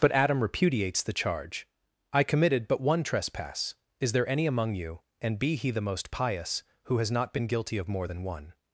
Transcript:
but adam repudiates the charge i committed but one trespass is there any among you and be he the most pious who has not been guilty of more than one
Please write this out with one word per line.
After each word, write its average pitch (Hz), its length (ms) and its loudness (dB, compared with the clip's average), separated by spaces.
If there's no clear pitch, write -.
but 143 100 6
adam 135 300 4
repudiates 110 640 2
the 107 100 -2
charge 82 540 -4
i 143 120 4
committed 143 440 2
but - 140 2
one 156 220 2
trespass - 720 -4
is 123 100 0
there 123 160 2
any 151 200 0
among 113 280 0
you 82 260 -6
and 110 180 -2
be 151 160 2
he 131 160 -2
the 110 80 -2
most 101 320 -4
pious 104 520 -4
who 127 120 2
has 110 140 0
not 120 220 0
been 117 140 0
guilty 113 300 -2
of 90 100 -2
more 95 200 -2
than 87 180 -6
one 82 300 -8